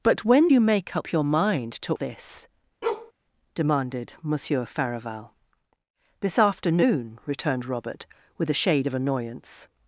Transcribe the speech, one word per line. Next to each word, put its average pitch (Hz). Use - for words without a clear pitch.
"But -
when 277
you 262
make 214
up -
your 156
mind 147
to 165
this?" -
demanded 131
Monsieur 151
Farival. 117
"This 196
afternoon," 175
returned 135
Robert, 123
with 151
a 143
shade 147
of 131
annoyance. 127